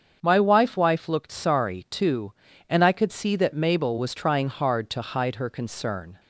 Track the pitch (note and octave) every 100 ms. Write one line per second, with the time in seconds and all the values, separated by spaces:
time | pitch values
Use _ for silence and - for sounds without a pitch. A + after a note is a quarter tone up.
0 | _ _ E3+ F#3+ G3+ G#3 B3 - E3+ D#3+
1 | - D#3+ - - F3 C#3+ A2 F#2 - -
2 | F#3 B2 G2+ _ _ - _ E3+ F3 F#3+
3 | G#3+ - G#3 G3+ F#3 D3 E3 F3 C3+ A#2
4 | B2 - D#3+ D3 C3+ - C#3 A#2 A2 C3
5 | - C3 B2+ A#2 B2 - A#2 - A#2 G2
6 | E2 F#2